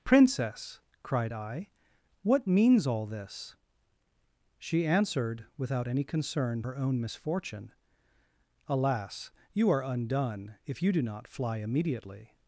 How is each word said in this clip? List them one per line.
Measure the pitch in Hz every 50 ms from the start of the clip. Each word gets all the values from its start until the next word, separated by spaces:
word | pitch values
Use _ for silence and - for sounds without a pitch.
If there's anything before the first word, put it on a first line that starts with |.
| _
"Princess," | - 262 277 269 254 - - 120 107 - - - - - - _ _ _ _ -
cried | - 139 123 117 113
I, | 117 107 107 107 117 151 208 _ _ _ _ _ _ _ _ _ _ _
"what | - 196 254 277 285
means | 190 180 196 220 247 254 220 147
all | 131 120 110 107
this?" | 104 110 107 98 - - - - - - _ _ _ _ _ _ _ _ _ _ _ _ _ _ _ _ _ _ _ _ _
She | - - 165 165 170
answered, | 156 165 196 208 - - 143 117 113 113 117 - _ _
without | - 131 120 135 123 120 123
any | 123 139 143
concern | - - 160 143 - - 156 131 120 117 117
her | 110 127 127
own | 139 135 135 131 123
misfortune, | 117 110 - - _ 147 165 185 - - - 104 104 107 _ _ _ _ _ _ _ _ _ _ _ _ _ _ _ _ _ _ _
"Alas! | - 143 131 131 135 127 110 98 95 - - - - _ _ _ _
you | _ 202 226 208
are | 156 135
undone, | 131 135 127 120 117 113 131 139 139 120 107 98 98 104 107 _ _
if | - 131 -
you | 170 196
do | 190 170
not | 123 113 104 107 117
fly | - - - 127 117 113 110
immediately." | 107 110 120 147 170 170 127 107 - 95 98 101 110 _ _ _ _